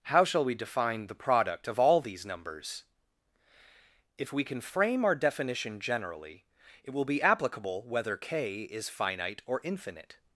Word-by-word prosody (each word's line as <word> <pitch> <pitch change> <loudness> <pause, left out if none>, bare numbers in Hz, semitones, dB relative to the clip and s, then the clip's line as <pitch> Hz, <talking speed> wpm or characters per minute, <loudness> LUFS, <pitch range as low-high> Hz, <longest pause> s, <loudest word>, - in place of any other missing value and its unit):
How 170 +6 +7
shall 180 -4 +2
we 125 -3 0
define 115 -2 -2
the - - -11
product - - +2
of - - -4
all 165 +7 +8
these 100 -7 -10
numbers? 85 -5 -8 1.3
If - - -6
we 140 +1 +1
can 135 -3 -7
frame 215 - +2
our 190 - +5
definition 130 -7 -1
generally, 90 -9 -5 0.4
it 135 - -12
will 140 +1 -1
be 145 +1 0
applicable 100 - +3
whether 120 -1 -2
k 150 -10 -4
is 110 -1 -6
finite 95 +1 -3
or 130 +1 -2
infinite. 185 +4 -8
120 Hz, 155 wpm, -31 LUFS, 100-145 Hz, 1.3 s, all